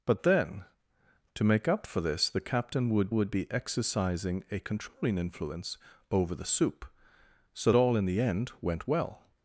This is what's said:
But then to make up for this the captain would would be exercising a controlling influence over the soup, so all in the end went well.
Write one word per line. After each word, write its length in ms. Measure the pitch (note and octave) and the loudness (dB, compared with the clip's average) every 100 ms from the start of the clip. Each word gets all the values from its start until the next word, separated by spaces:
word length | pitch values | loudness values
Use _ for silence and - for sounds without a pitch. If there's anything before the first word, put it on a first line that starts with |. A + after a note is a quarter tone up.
But 180 | - G#2+ | 0 2
then 420 | - F#3 D#2+ G2 - _ _ _ _ _ _ | 4 4 2 -6 -14 _ _ _ _ _ _
to 80 | - | 0
make 240 | G#2+ G#2+ E3 | 4 4 2
up 200 | G#3 - | -2 -2
for 140 | - | -2
this 280 | E2 D2+ - | -2 -2 -2
the 120 | F#2+ | -2
captain 480 | - B2 - C3+ B2 | -2 -4 -2 -2 2
would 220 | G#2+ G2 | 2 2
would 220 | A2+ G#2 | 0 0
be 200 | G2 - | -2 -2
exercising 920 | A#2+ - - A#2 A2 F#2 F2 F#2+ F#2 - | -4 -4 -4 -2 0 0 0 -2 -4 -4
a 100 | G2 | -8
controlling 580 | - G#2+ - _ C#3 F#2 | -4 -6 -8 _ -2 -2
influence 600 | F2 - D2+ E2 - - - - _ | -4 -6 -8 -8 -10 -14 -18 -20 _
over 240 | G2 F2 | 0 0
the 100 | E2 | -4
soup, 400 | E2 - C#3+ - - _ _ _ _ _ _ | -4 0 0 -2 -20 _ _ _ _ _ _
so 200 | - A#2 | 0 4
all 220 | A#2+ B2 A#2 | 4 4 2
in 80 | |
the 160 | F#2+ F#2 | 2 0
end 300 | B2 F2+ B2 - | 0 0 -4 -4
went 260 | F2 E2 - | -4 -4 -2
well. 360 | D#3+ F#2+ G2+ _ _ | -2 -2 -10 _ _